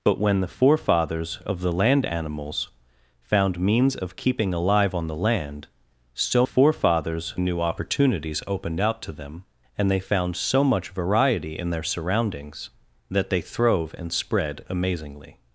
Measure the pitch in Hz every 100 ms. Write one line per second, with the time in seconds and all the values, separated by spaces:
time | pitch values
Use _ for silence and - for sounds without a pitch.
0 | 107 - 104 98 92 - 135 151 - 85
1 | 80 82 82 - - 90 90 85 110 139
2 | - 85 78 76 73 - - _ _ _
3 | _ _ _ 104 98 87 95 113 135 131
4 | 92 - 131 123 98 87 90 104 101 87
5 | 82 78 104 107 73 73 - _ _ _
6 | _ - - 123 127 - 143 147 95 82
7 | 80 82 - - 90 87 85 - 82 -
8 | 139 92 78 76 - 98 - 82 104 113
9 | - 76 71 80 - _ _ - 98 95
10 | - 95 90 87 - 135 143 101 - 95
11 | 90 107 135 98 78 78 87 82 78 -
12 | 82 104 113 76 73 - - _ _ _
13 | _ 98 95 92 - - 120 95 78 -
14 | 85 - - 107 76 71 - 92 92 87
15 | 76 71 73 - _